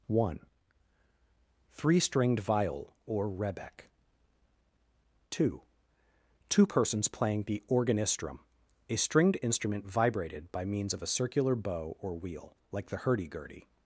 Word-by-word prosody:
One, 110 -7 0 1.3
Three 165 +4 +4
stringed 125 -7 +3
viol 105 -2 -1
or 105 -2 -2
rebec. 100 -1 -7 1.4
Two, - - 0 0.9
Two 205 - +8
persons 110 - +2
playing 105 -1 -1
the 105 0 -4
organistrum, 120 -5 +1 0.5
a - - -2
stringed 180 +5 +5
instrument 110 -4 -1
vibrated 95 -7 -1
by 90 - -5
means 100 -1 -2
of 90 - -8
a - - -7
circular 130 +1 +1
bow 85 -8 -6
or 95 -4 -6
wheel, 85 -3 -11 0.2
like - - -6
the - - -6
hurdy 120 -10 0
gurdy. 75 - -13
105 Hz, 120 wpm, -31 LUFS, 95-125 Hz, 1.4 s, Two